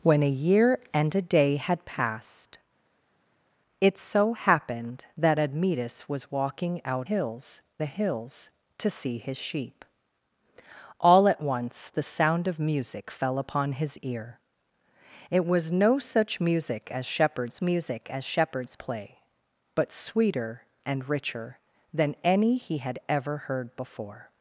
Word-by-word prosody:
When 150 -3 +6
a 140 -2 +1
year 215 - +6 0.2
and 150 0 +3
a 195 - +3
day 150 -6 +4
had 175 +5 -2
passed, 115 -2 -4 1.2
it 195 -1 +5
so 210 +2 +2
happened 125 - +1
that 155 -2 +4
Admetus 150 -5 -1
was 140 -3 -5
walking 145 +5 -3
out 130 0 -3
hills 150 - -4 0.2
the 150 -3 -4
hills 155 - -4 0.3
to 210 - +1
see 130 -10 -4
his 130 +4 -7
sheep. 135 -1 -6 1.2
All 180 +3 +10
at 195 - +3
once 125 -4 -3
the 155 - -1
sound 165 +4 +2
of 180 -3 -2
music 150 -5 -3
fell 130 0 -2
upon 140 +1 -2
his 145 +1 -4
ear. 120 -2 -8 0.9
It 180 0 +3
was 175 -2 +1
no 205 +9 +5
such 225 -4 +1
music 165 - -1
as 130 0 -5
shepherds 130 -4 0
music 170 -9 -2
as 135 0 -6
shepherds 135 -4 -1
play, 110 -6 -9 0.6
but - - +1
sweeter 125 - -1 0.2
and 135 -1 -4
richer 130 -4 -4 0.4
than 150 -2 +1
any 210 +7 +5
he 165 -11 -5
had 130 -1 -6
ever 145 0 -1
heard 130 -4 -6
before. 110 -5 -11
145 Hz, 140 wpm, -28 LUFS, 130-175 Hz, 1.2 s, All